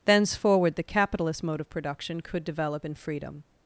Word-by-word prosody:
Thenceforward 200 -4 +6
the 170 - -3
capitalist 190 -4 +1
mode 155 -2 -2
of 155 - -8
production 160 +1 -6
could 170 0 -6
develop 155 -1 -3
in 150 -1 -6
freedom. 150 -1 -8
165 Hz, 165 wpm, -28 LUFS, 150-180 Hz, -, Thenceforward